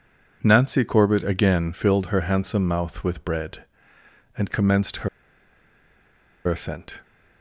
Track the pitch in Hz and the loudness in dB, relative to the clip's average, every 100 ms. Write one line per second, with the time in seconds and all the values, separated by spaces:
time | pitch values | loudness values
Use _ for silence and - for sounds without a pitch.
0 | _ _ _ _ 104 110 135 139 123 113 | _ _ _ _ 4 4 4 0 2 2
1 | 104 104 - 95 98 87 85 80 104 98 | 4 2 0 2 2 2 -2 0 2 2
2 | 90 98 85 95 95 104 90 87 87 - | 0 -2 0 -2 0 -2 0 -2 -4 -4
3 | 92 82 - 80 80 - - _ _ _ | -6 -4 -6 -6 -6 -12 -20 _ _ _
4 | _ _ _ - 104 - 98 98 98 - | _ _ _ -6 -4 0 2 2 0 -6
5 | 104 _ _ _ _ _ _ _ _ _ | -10 _ _ _ _ _ _ _ _ _
6 | _ _ _ _ 90 80 - 78 - - | _ _ _ _ -4 -4 -6 -8 -12 -16
7 | _ _ _ _ | _ _ _ _